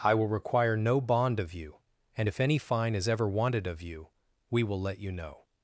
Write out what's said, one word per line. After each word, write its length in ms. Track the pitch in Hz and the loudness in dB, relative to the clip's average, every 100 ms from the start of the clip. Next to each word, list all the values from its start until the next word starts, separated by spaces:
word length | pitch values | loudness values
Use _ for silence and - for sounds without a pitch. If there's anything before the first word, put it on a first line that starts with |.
I 120 | 107 | 4
will 120 | 110 107 | 2 2
require 480 | 107 - 123 117 | -2 0 2 2
no 240 | 110 110 135 | 2 2 2
bond 400 | 123 120 127 107 | 2 2 2 0
of 140 | 85 | -4
you, 240 | 85 78 - _ _ _ - | -8 -12 -16 _ _ _ -2
and 100 | 104 | -2
if 140 | - | 0
any 180 | 135 151 | 0 0
fine 380 | - 117 113 107 | 0 0 0 0
is 140 | 101 | 0
ever 180 | 113 107 | 0 0
wanted 400 | 101 123 117 92 | 0 0 0 -4
of 140 | 82 | -8
you, 260 | 85 80 78 _ _ _ _ | -10 -12 -14 _ _ _ _
we 140 | 120 | 0
will 160 | 110 98 | 0 -2
let 200 | 98 95 | -4 -6
you 120 | 98 | -8
know." 320 | 90 80 - _ _ | -8 -10 -14 _ _